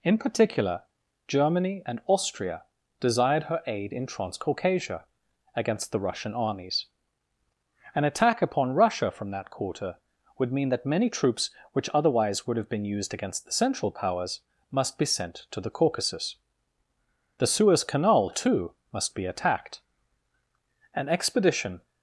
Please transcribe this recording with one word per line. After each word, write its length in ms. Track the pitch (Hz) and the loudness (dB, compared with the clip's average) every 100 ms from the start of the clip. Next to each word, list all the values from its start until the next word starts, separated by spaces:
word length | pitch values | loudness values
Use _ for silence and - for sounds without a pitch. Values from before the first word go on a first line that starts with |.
In 140 | 175 220 | 2 2
particular 640 | 262 - 220 - 98 87 _ _ _ _ - | 0 2 2 4 -2 -4 _ _ _ _ -2
Germany 560 | 139 147 175 185 196 | 2 2 2 -2 -6
and 160 | 143 117 - | -8 -8 0
Austria 560 | 190 - - 92 82 - _ _ _ | 2 0 -4 -6 -6 -12 _ _ _
desired 440 | 127 117 123 156 | 0 2 2 2
her 180 | 151 160 - | 0 -4 -4
aid 260 | 104 101 | -6 -6
in 160 | 123 131 | -6 -8
Transcaucasia 1000 | - 92 - - 104 185 185 - 85 - _ _ _ _ | -6 -8 -4 -4 0 0 0 -4 -10 -10 _ _ _ _
against 360 | - 117 110 - | -4 -2 -4 -4
the 80 | 107 | -2
Russian 340 | 92 - 107 | -2 -4 -8
armies. 540 | 113 110 98 92 - - _ _ _ _ _ _ _ _ _ - | -2 -2 -4 -6 -6 -6 _ _ _ _ _ _ _ _ _ -6
An 100 | - | -2
attack 360 | 147 - 233 226 | -2 2 2 2
upon 340 | 185 - 127 | -2 0 0
Russia 360 | 139 220 - 104 | 4 4 4 -4
from 200 | - 101 | -4 -8
that 200 | 98 95 | -8 -10
quarter 460 | - 98 - 98 - _ _ _ - | -8 -8 -6 -8 -10 _ _ _ -4
would 160 | 127 | -2
mean 160 | 135 139 | 0 0
that 160 | 123 | 0
many 240 | 139 165 240 | 0 2 2
troops 420 | - 131 113 - - - | 2 2 2 -6 -8 -4
which 160 | 135 - | -4 0
otherwise 540 | 147 156 117 107 101 - | 2 4 4 2 0 -2
would 80 | |
have 140 | 117 104 | -2 -2
been 160 | 107 | -4
used 280 | 101 101 98 | -2 -4 -4
against 320 | - 98 - | -6 -6 -8
the 60 | - | -6
Central 400 | - 254 269 101 | 0 0 0 -4
Powers 500 | - 92 90 90 - _ _ _ | -2 -4 -2 -6 -8 _ _ _
must 260 | 135 127 - | -2 -2 -2
be 80 | |
sent 420 | 147 - 87 - - | -2 -2 -4 -10 -12
to 80 | - | -8
the 120 | 101 | -8
Caucasus. 640 | - 160 - - 85 - - _ _ _ _ _ _ _ _ _ _ | 2 2 2 -4 -6 -10 -12 _ _ _ _ _ _ _ _ _ _
The 80 | 127 | 0
Suez 360 | - 214 160 | 4 6 6
Canal, 460 | - 143 170 180 92 | 2 0 4 4 2
too, 440 | - 262 175 85 _ _ | 0 0 0 -2 _ _
must 220 | 104 - | -6 -6
be 100 | - | -4
attacked. 560 | 92 - 180 113 - - _ _ _ _ _ _ _ _ _ _ _ | -6 -2 0 0 -6 -20 _ _ _ _ _ _ _ _ _ _ _
An 160 | - 139 | -8 -2
expedition 720 | 175 - 254 180 - 101 90 _ _ | -2 0 4 4 2 -6 -10 _ _